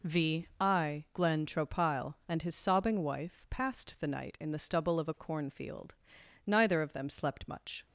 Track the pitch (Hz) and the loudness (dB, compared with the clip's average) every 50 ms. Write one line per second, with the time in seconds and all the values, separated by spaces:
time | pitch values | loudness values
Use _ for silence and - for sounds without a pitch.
0 | - 170 156 175 160 160 156 165 175 - - - 190 196 196 175 160 147 147 151 | -6 0 2 2 2 2 0 -2 -4 -8 -4 0 2 4 4 4 2 0 -2 -6
1 | 151 _ _ - 175 165 160 156 156 151 - 175 151 - - - 170 160 143 131 | -8 _ _ 2 2 4 4 2 0 0 0 -2 -2 0 2 2 2 2 2 0
2 | 127 156 151 _ _ - 170 165 160 175 160 - - 196 185 190 196 226 220 196 | -4 -6 -8 _ _ -4 -2 -2 -2 -2 -4 -2 0 2 2 4 4 2 0 2
3 | 160 143 139 135 156 180 - - - _ - - 262 269 247 - - - - - | 0 -2 -2 -4 -6 -10 -10 -16 -8 _ -4 -2 -2 -4 -4 -6 -8 -8 -6 -4
4 | - 147 139 135 131 123 - - 156 156 151 147 - - - 165 156 175 170 165 | -4 -4 -2 -4 -6 -8 -10 -8 -6 -4 -4 -4 -2 2 0 2 4 4 2 2
5 | 151 156 147 _ - - 160 156 147 139 - - 135 - - - - - - _ | 0 -2 -6 _ -6 -6 -4 -4 -4 -6 -6 -8 -10 -8 -8 -10 -12 -16 -18 _
6 | _ - - - - - - - _ 202 208 214 226 208 185 160 156 143 - 143 | _ -20 -20 -20 -20 -20 -20 -8 _ 4 6 6 6 6 4 2 2 -2 -4 -6
7 | 135 143 - - - 143 - - - - 117 - _ - - - - _ | -6 -6 -4 -2 -2 -2 -2 -2 -10 -10 -10 -10 _ -12 -12 -12 -12 _